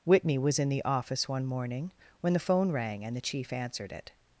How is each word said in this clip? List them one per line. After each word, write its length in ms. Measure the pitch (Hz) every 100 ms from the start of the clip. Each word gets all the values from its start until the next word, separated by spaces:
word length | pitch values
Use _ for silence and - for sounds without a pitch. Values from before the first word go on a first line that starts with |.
Whitney 360 | - 185 165 135
was 180 | 139 143
in 120 | 139
the 140 | 139
office 460 | - 135 - 131 -
one 160 | 131
morning 460 | 131 127 123 123 180 _ - _
when 120 | 175
the 60 | 175
phone 320 | - 185 190
rang 340 | 139 113 104
and 100 | 107
the 60 | 123
chief 320 | - 139 123
answered 380 | 127 123 - 98
it. 200 | - - _ _ _